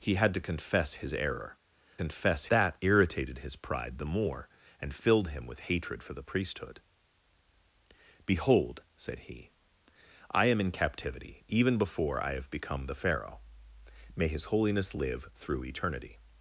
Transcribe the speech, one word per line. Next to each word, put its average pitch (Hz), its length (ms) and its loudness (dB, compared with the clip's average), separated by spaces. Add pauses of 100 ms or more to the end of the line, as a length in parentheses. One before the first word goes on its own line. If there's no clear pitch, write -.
He 101 140 2
had 101 180 4
to 90 160 -4
confess 85 460 0
his 69 180 -6
error, 65 440 -4 (440)
confess 85 480 0
that 104 320 4
irritated 85 580 4
his 67 160 -8
pride 64 420 -6
the 73 80 -6
more 85 440 -2 (320)
and 69 120 -6
filled 110 360 4
him 64 180 -8
with - 240 -8
hatred - 320 -2
for - 100 -12
the 67 160 -12
priesthood. - 520 -4 (1400)
"Behold," 87 580 4 (140)
said - 240 -8
he, - 300 -18 (800)
"I 104 180 4
am 117 120 4
in 92 140 2
captivity - 760 -4
even 120 300 4
before 76 440 0
I 69 120 -2
have 65 180 -8
become 67 360 -4
the - 140 -8
pharaoh, 60 380 -2 (760)
may 85 100 2
his 76 180 -2
holiness 104 480 2
live 64 400 -4
through 64 300 -4
eternity. 64 560 -6 (220)